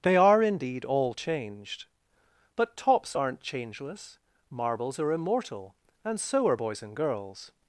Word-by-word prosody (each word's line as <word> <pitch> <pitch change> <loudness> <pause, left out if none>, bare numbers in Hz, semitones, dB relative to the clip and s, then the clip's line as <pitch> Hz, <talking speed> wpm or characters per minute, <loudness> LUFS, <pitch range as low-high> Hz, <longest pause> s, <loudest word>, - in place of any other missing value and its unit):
They 185 0 +6
are, 200 +4 +9
indeed, 135 - -1
all 135 -2 +1
changed. 105 -12 -6 0.7
But 235 0 0
tops 260 -3 +2
aren't 130 -2 -2
changeless, 140 - -9 0.3
marbles 120 +1 -4
are 155 0 +1
immortal, 165 - -3 0.3
and 220 -1 -3
so 270 +2 +2
are - - +4
boys 110 -2 -4
and 105 0 -14
girls. 100 -11 -4
140 Hz, 140 wpm, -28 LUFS, 115-195 Hz, 0.7 s, are